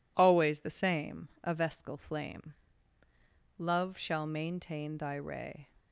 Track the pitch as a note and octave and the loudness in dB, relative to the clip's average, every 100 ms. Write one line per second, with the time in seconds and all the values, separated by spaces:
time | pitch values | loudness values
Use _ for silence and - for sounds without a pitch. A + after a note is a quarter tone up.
0 | _ - F#3 F3 D#3 D3+ E3+ - F#3+ E3 | _ 6 8 8 6 2 -6 -2 0 0
1 | D3 - E3 _ - D#3+ E3 - - C#3+ | -2 -10 -14 _ -4 0 -2 -2 -8 -12
2 | - D3+ D3 - - - _ _ _ _ | -6 -6 -6 -10 -16 -20 _ _ _ _
3 | _ _ _ _ _ - E3+ F3 F#3 F#3 | _ _ _ _ _ -6 2 2 2 -4
4 | - D#3+ D#3 D#3 D#3+ F3+ - D3+ D3 D3+ | -2 -2 0 -2 -2 -4 -6 -6 -6 -6
5 | D3 C#3+ D3 C3 - D3+ C#3+ _ _ | -4 -6 -6 -8 -8 -12 -18 _ _